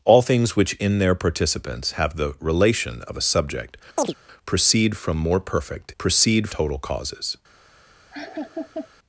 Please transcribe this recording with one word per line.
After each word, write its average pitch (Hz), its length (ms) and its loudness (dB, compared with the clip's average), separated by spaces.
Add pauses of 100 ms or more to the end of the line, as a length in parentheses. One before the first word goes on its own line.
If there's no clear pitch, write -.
All 120 200 10
things 120 340 2
which 98 180 2
in 101 240 0
their 92 160 4
participants - 760 -2
have 80 240 -4
the 73 240 -4
relation 80 600 -2
of - 160 -12
a - 40 -6
subject, 67 540 -4 (680)
proceed 107 520 2
from 80 200 -4
more 85 240 0
perfect - 560 -6
proceed 110 540 2
total 73 280 -2
causes. - 600 -8 (1700)